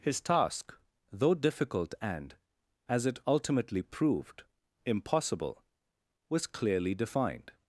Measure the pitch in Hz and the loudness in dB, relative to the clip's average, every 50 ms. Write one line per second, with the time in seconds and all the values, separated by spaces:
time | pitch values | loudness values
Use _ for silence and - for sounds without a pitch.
0 | - 151 135 - _ - 175 165 117 - - - - - - _ _ _ _ _ | -2 -2 -2 -2 _ 0 2 2 2 0 -2 -8 -12 -14 -20 _ _ _ _ _
1 | _ _ - 98 131 156 185 160 135 156 - - 143 131 - 95 85 - - _ | _ _ -2 2 4 4 4 4 2 0 2 0 -4 -2 0 -2 -2 -2 -6 _
2 | - 104 90 76 71 71 - _ _ _ _ _ _ _ _ _ _ - 123 123 | -6 -6 -4 -6 -8 -12 -16 _ _ _ _ _ _ _ _ _ _ 0 0 2
3 | 117 131 127 - _ - 139 151 - - 147 127 113 - 101 92 90 _ - - | 2 0 -2 -2 _ 2 2 2 2 2 0 0 0 0 -2 -2 -2 _ -4 0
4 | 156 151 110 76 69 - - - - _ _ _ _ _ _ _ _ 123 113 104 | 2 2 2 2 -2 -8 -18 -20 -20 _ _ _ _ _ _ _ _ -2 -2 -2
5 | - - - 160 - - - 80 80 67 - - _ _ _ _ _ _ _ _ | 0 0 0 0 0 -2 -4 -4 -4 -6 -8 -10 _ _ _ _ _ _ _ _
6 | _ _ _ _ _ _ 156 165 - - - - 120 107 95 92 90 90 98 95 | _ _ _ _ _ _ -2 -2 -2 -4 -6 -2 0 2 2 2 2 0 0 -2
7 | 113 - - 139 131 92 65 60 - - _ _ _ | -4 -2 0 -2 -2 -2 -4 -8 -14 -20 _ _ _